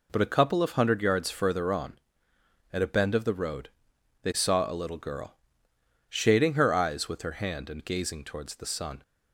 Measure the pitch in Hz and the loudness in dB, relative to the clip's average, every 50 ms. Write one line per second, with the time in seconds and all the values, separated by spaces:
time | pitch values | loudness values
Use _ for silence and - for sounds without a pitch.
0 | _ _ - 104 104 - - - 139 139 185 175 170 160 - 131 117 117 117 101 | _ _ 0 0 0 2 4 4 4 4 4 0 0 0 2 2 4 4 2 2
1 | 101 98 95 92 87 - - - 101 95 90 90 87 90 98 87 73 - - _ | 2 2 2 2 0 -4 -6 0 0 0 0 0 0 0 -2 -2 -4 -8 -14 _
2 | _ _ _ _ _ _ _ _ _ _ _ _ _ _ - 92 92 - - 104 | _ _ _ _ _ _ _ _ _ _ _ _ _ _ -2 -2 -2 2 2 2
3 | 101 98 104 110 113 113 101 92 90 80 73 71 69 - _ _ _ _ _ _ | 2 4 2 0 0 0 -2 -2 -4 -4 -4 -8 -10 -14 _ _ _ _ _ _
4 | _ _ _ _ _ 95 90 - - - 95 92 - - - 85 85 82 85 76 | _ _ _ _ _ -2 -2 0 2 2 2 2 2 0 -4 -6 -6 -6 -8 -8
5 | - 76 69 69 57 - _ _ _ _ _ _ _ _ _ _ _ _ _ _ | -8 -8 -8 -8 -10 -12 _ _ _ _ _ _ _ _ _ _ _ _ _ _
6 | _ _ - - - 117 107 113 147 165 131 147 147 110 80 90 90 80 76 - | _ _ -8 2 6 6 6 6 6 4 4 4 4 4 4 2 2 0 -2 -4
7 | - - 85 - - 85 73 - 104 95 85 71 69 - 76 76 - - 90 90 | -6 -6 -6 -6 -6 -8 -6 -4 -4 -4 -4 -6 -8 -10 -12 -10 -6 -4 -4 -2
8 | 87 - 82 76 71 - - 76 73 76 - _ - - - - 90 76 69 69 | -2 -4 -6 -8 -12 -10 -10 -10 -10 -10 -12 _ -8 -8 -6 -6 -6 -8 -8 -12
9 | _ _ _ _ _ _ | _ _ _ _ _ _